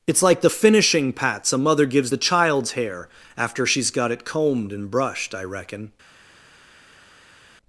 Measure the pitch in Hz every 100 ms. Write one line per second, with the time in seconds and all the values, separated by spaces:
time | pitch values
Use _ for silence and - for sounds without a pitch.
0 | - 156 185 170 170 - 214 214 - 165
1 | 135 - 135 104 - 131 151 147 143 139
2 | 123 135 - 175 170 139 135 131 113 90
3 | 82 - - - 117 - 120 139 117 135
4 | 120 117 - 156 151 127 101 101 101 120
5 | 131 101 - 95 95 98 92 104 107 _
6 | _ _ _ _ - - - - - -
7 | - - _ - _ _